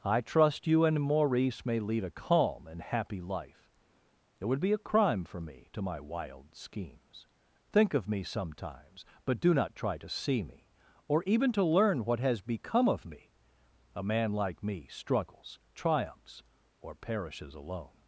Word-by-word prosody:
I 110 +4 +2
trust 150 +5 +4
you 160 0 +5
and 155 -1 +4
Maurice 140 -4 +2
may 115 -2 0
lead 110 0 -2
a 90 - -4
calm 85 - +1
and 80 +1 -11
happy 110 -1 -4
life. 90 +1 -8 0.7
It 95 - -8
would 130 +5 0
be 195 - +2
a 210 - +4
crime 210 - +2
for 90 - -10
me 75 -6 -13
to - - -6
my 90 -5 -4
wild 75 -1 -10
schemes. - - -12 0.5
Think 210 -3 +6
of 130 -9 0
me 105 -3 -2
sometimes, 80 -2 -8 0.2
but 130 -3 -1
do 175 0 +6
not 140 - +1
try - - -3
to - - -15
see 130 -5 -1
me, 85 - -14 0.4
or 155 +3 +3
even 230 +7 +4
to 200 -4 +2
learn 175 - +4
what 120 0 0
has 125 -6 +1
become 125 - +1
of - - 0
me. 80 -4 -16 0.6
A - - -6
man 110 +2 0
like 100 -2 -3
me 100 -9 -5
struggles, - - -4 0.2
triumphs, - - -2 0.4
or - - -13
perishes 100 -11 -7
alone." 75 +2 -10
115 Hz, 175 wpm, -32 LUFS, 90-150 Hz, 0.7 s, Think